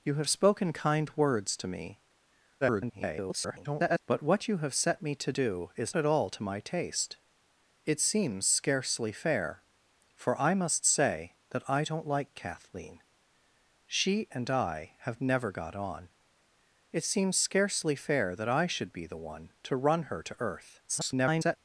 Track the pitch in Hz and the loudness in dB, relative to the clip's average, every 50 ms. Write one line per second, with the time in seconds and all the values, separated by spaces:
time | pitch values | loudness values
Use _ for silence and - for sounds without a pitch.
0 | _ 151 143 151 147 - - - 196 202 208 - 202 170 151 - - 151 151 156 | _ -2 -2 0 0 0 2 6 6 4 6 4 0 -2 -2 0 2 2 2 2
1 | 156 147 - 147 147 143 127 107 101 - - - - 92 90 90 82 90 104 _ | 2 0 2 2 4 4 4 0 0 -2 -6 -4 -4 -6 -6 -6 -8 -10 -12 _
2 | _ _ _ _ _ _ _ _ _ _ _ _ 135 123 117 98 110 120 - 95 | _ _ _ _ _ _ _ _ _ _ _ _ 2 2 2 2 0 -4 -4 -4
3 | 92 92 76 101 98 92 92 - - - - - - 143 147 151 170 160 220 - | -4 -4 -2 -4 -4 -4 -4 -4 -6 -6 -8 -8 -6 -6 0 0 2 2 2 0
4 | _ - 123 - 151 147 185 208 - - 208 165 156 143 - - - 170 165 - | _ 0 -2 0 4 2 2 2 2 -2 -2 -2 -2 -2 -2 0 0 0 0 0
5 | 165 147 143 - - 151 131 139 131 117 92 90 85 - - - 120 - - 175 | -4 -6 -6 -2 -4 -2 0 0 0 0 0 -2 -6 -8 -6 -6 -6 -2 -2 0
6 | 147 151 156 147 110 95 - - 110 98 98 104 - - - 175 135 80 - - | 2 4 2 2 2 -2 -4 -6 -4 -4 -4 -6 -6 -6 -6 -4 -4 -4 -4 -4
7 | - - - _ _ _ _ _ _ _ _ _ _ _ _ _ _ 156 151 - | -6 -6 -8 _ _ _ _ _ _ _ _ _ _ _ _ _ _ -2 0 0
8 | - - - 214 202 135 98 95 - - - - - 156 139 135 127 - - - | 0 0 2 2 0 0 -2 0 0 2 2 2 2 2 2 2 0 -2 -4 -2
9 | 117 107 101 - - 165 143 110 85 76 80 - _ _ _ _ _ _ _ _ | -2 -4 -4 -2 0 0 2 2 0 -4 -6 -12 _ _ _ _ _ _ _ _
10 | _ _ _ - - 135 123 - 135 156 190 196 180 160 - - - - - - | _ _ _ -2 0 0 2 4 4 4 4 4 2 0 0 2 2 2 4 6
11 | 143 117 87 80 82 87 _ _ _ _ - - - - 139 143 156 - 156 160 | 4 4 2 0 -6 -12 _ _ _ _ -6 -6 -2 0 0 0 0 0 -4 -6
12 | - 151 143 143 127 - _ - - 95 82 - - _ - 92 82 82 87 82 | -2 -2 -2 -2 -2 -4 _ -10 -10 -10 -10 -10 -16 _ -12 -12 -12 -12 -16 -20
13 | _ _ _ _ _ _ _ _ _ _ _ _ _ _ _ _ _ _ - - | _ _ _ _ _ _ _ _ _ _ _ _ _ _ _ _ _ _ -2 0
14 | - 190 196 214 - _ - 131 120 113 131 131 107 87 78 78 76 - - _ | 2 2 2 2 0 _ -4 -4 0 2 2 2 2 0 -2 -6 -8 -12 -16 _
15 | - 131 113 - 139 131 131 127 123 104 87 92 82 80 82 101 101 95 80 78 | -6 -6 -4 -2 2 2 2 2 2 -2 -4 -4 -8 -6 -6 -6 -6 -6 -6 -8
16 | 90 - _ _ _ _ _ _ _ _ _ _ _ _ _ _ _ _ - 175 | -12 -16 _ _ _ _ _ _ _ _ _ _ _ _ _ _ _ _ -4 -4
17 | - - - 208 190 190 180 - - - - 196 196 202 - - - 160 143 - | -2 0 0 2 2 2 2 2 0 4 4 2 2 4 0 -2 0 0 -2 -2
18 | - - 147 135 104 90 90 98 107 117 123 147 175 170 - - 107 90 - 87 | 0 0 2 2 2 0 -2 -2 0 0 2 2 2 0 -2 -4 -4 -6 -6 -10
19 | 82 80 85 80 82 78 78 82 82 85 _ _ - - 143 127 131 147 160 170 | -10 -8 -10 -10 -10 -10 -12 -12 -14 -18 _ _ -4 -4 -2 2 4 2 2 2
20 | 151 - - 82 - - 107 - 123 104 80 - - - - - _ - - - | 0 -6 -8 -8 -8 -10 -6 -4 -4 -4 -4 -6 -12 -20 -20 -20 _ -6 -4 -4
21 | - - - 131 131 139 160 160 160 170 - _ | -2 -2 2 2 4 4 4 2 2 0 0 _